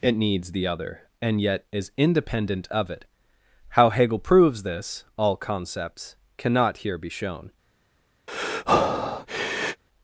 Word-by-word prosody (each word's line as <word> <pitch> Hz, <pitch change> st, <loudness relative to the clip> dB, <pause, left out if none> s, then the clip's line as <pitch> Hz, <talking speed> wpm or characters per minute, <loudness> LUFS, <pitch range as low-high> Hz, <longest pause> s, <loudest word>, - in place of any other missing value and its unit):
It 125 Hz, -2 st, +3 dB
needs 100 Hz, -5 st, 0 dB
the 95 Hz, +1 st, -2 dB
other, 85 Hz, -2 st, -5 dB, 0.2 s
and 110 Hz, -2 st, +1 dB
yet 100 Hz, -2 st, 0 dB
is 100 Hz, -1 st, -5 dB
independent 115 Hz, -, +1 dB
of 105 Hz, -3 st, -1 dB
it. -, -, -11 dB, 0.6 s
How 120 Hz, -1 st, +7 dB
Hegel 115 Hz, -1 st, +3 dB
proves 160 Hz, -, +6 dB
this 90 Hz, -4 st, -6 dB
all 105 Hz, -3 st, +2 dB
concepts, 95 Hz, -2 st, -7 dB, 0.2 s
cannot 120 Hz, 0 st, +2 dB
here -, -, -5 dB
be -, -, -10 dB
shown. -, -, -8 dB
105 Hz, 120 wpm, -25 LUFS, 95-120 Hz, 0.6 s, How